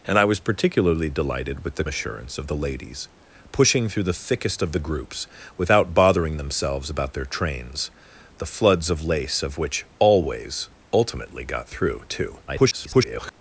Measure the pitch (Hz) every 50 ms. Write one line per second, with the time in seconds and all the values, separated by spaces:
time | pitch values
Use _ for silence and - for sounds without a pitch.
0 | _ - 98 104 101 104 107 101 - - 104 - - 180 - 120 95 87 82 80
1 | 80 76 69 80 76 69 64 65 65 67 67 - 82 80 - - 76 76 71 -
2 | - 53 55 53 57 62 - - 71 71 76 73 73 71 67 64 62 55 64 -
3 | - - _ _ _ _ _ - - - - - 135 - - 131 117 104 - 107
4 | 95 90 87 - - - 127 - - 107 - - 101 82 76 87 76 85 80 69
5 | 64 - - - - - - - - - - - 90 87 107 104 90 87 85 98
6 | 92 95 92 90 82 78 78 76 71 71 - - - 71 69 69 69 69 73 69
7 | 69 69 - 71 67 65 - - 92 78 69 62 60 62 69 76 - - _ -
8 | - - - - - - - - - - - - 117 104 92 87 80 82 87 76
9 | 80 82 82 76 65 65 - - - 71 71 85 78 73 - - - _ _ _
10 | 104 104 104 95 76 67 58 57 57 60 - - - - - _ _ _ - 107
11 | 117 - - 64 57 - - 64 62 64 69 58 - - - - - 73 55 55
12 | - - - - - - - - - - 69 - 131 120 - - - - - 131
13 | 120 - - - - - _ _